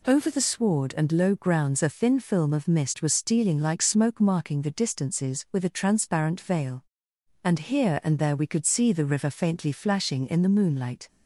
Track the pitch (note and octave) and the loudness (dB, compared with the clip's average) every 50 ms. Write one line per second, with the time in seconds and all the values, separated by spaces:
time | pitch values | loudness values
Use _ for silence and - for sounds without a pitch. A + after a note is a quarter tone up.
0 | - B3+ C4 D4 - D#4+ - C#4 A#3+ - - - A#3 G#3 E3 C#3+ C3+ C3 - - | 4 4 2 4 2 0 -2 0 -2 -2 -2 0 0 2 2 2 0 -2 0 0
1 | D#3 D3 E3 E3+ F3+ F#3+ G3+ - - F#3 E3+ D#3+ D3 C#3 C#3 - E3+ D3 - - | 0 2 2 2 2 2 0 0 0 0 2 2 2 0 0 0 0 -2 0 0
2 | A3+ A#3+ C4 C4 - - G#3+ F3+ D#3 C#3+ D3+ D3+ - - E3 D#3+ C#3+ - - - | 2 2 2 0 0 0 0 0 2 2 0 0 2 2 2 2 2 -2 -4 -4
3 | - D3 - - - - A3+ A#3 A#3 G3 D#3 D3 D3+ D#3 D#3+ - - - - G#3+ | -2 -2 -2 -2 -2 0 0 2 2 2 0 0 0 -2 -2 0 -2 0 2 2
4 | A3 A#3 A3+ - G#3+ G3+ F#3+ F3 D#3 - D3 C#3+ C#3 D3+ D3 - A#3 A3 - - | 2 2 2 2 2 2 2 0 -2 -2 -4 -2 -2 -4 -2 -2 -4 -4 -2 -4
5 | D3 C3 - - C#3 C3 C3 D3+ - _ - F#3+ F3+ F3+ _ - - G3 G#3 G#3+ | -4 -4 -4 -4 -4 -4 -4 -6 -10 _ -4 -2 -2 -2 _ -2 0 2 2 0
6 | - - F3 D#3+ D#3 D#3+ E3+ F#3 - - F#3 D#3+ C#3 C3 B2+ C3 _ _ _ _ | 0 -2 -2 0 0 -2 -2 -4 -4 -2 -2 -2 -2 -4 -6 -10 _ _ _ _
7 | _ _ _ _ _ _ _ _ - F#3 E3+ D#3 D3+ - B3+ C#4+ C4 G3 D3 - | _ _ _ _ _ _ _ _ 0 0 0 0 0 -2 0 0 2 2 0 0
8 | - D#3+ D#3 C#3 D3+ D3 D3 C#3 D3+ - - D#3+ D3+ - - - A#3+ A#3+ G3+ E3 | 0 0 0 0 0 0 0 0 -2 -2 -2 -2 -2 0 0 2 2 2 2 0
9 | D3+ C#3 D3 C#3+ - D3 - - D3 D#3+ D#3+ F3 - D3+ C3+ - - G#3 G3+ G3 | 0 0 0 0 -2 -4 -2 -2 -2 -2 -2 -2 -4 -6 -6 -2 -2 -2 0 0
10 | - - C#3+ C3 C3 - E3+ E3+ F3+ F#3+ G3 G#3 G3+ F3 C#3+ C3 B2+ B2 A#2+ - | -2 -4 -4 -4 -4 -2 0 0 2 4 4 4 2 2 0 -2 -4 -6 -8 -10
11 | - - _ _ _ | -16 -20 _ _ _